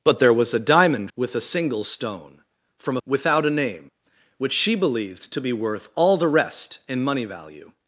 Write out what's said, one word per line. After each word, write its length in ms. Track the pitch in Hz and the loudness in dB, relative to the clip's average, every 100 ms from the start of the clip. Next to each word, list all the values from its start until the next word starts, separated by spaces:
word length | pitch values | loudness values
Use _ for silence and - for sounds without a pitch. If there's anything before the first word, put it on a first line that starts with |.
But 160 | - 131 | 2 4
there 140 | 127 | 4
was 200 | 117 117 | 4 2
a 60 | 113 | 0
diamond 520 | 113 160 180 120 98 | 4 4 4 2 -6
with 180 | - 123 | -6 -4
a 60 | 120 | -2
single 440 | - 175 165 110 | -2 -2 -2 -4
stone, 560 | 104 - 120 95 73 71 _ _ _ _ | -6 -6 -8 -10 -14 -20 _ _ _ _
from 200 | - 127 127 | -6 -6 -2
without 400 | 135 170 151 151 | -2 2 2 2
a 40 | |
name, 400 | 147 131 85 71 _ _ _ _ _ | 0 -4 -6 -18 _ _ _ _ _
which 140 | 131 | -2
she 240 | - - 226 | 2 2 2
believed 560 | 180 117 101 90 - | 0 -2 -6 -10 -8
to 80 | 143 | -6
be 140 | 131 | -4
worth 340 | 117 110 107 - - | -4 -4 -6 -8 2
all 220 | 175 190 | 2 4
the 100 | 160 | 4
rest 520 | 151 98 - - - - | 2 2 -4 -8 -10 -8
in 140 | 127 | -4
money 220 | 135 139 | -2 -4
value. 500 | 110 90 78 76 85 _ | -6 -12 -16 -20 -20 _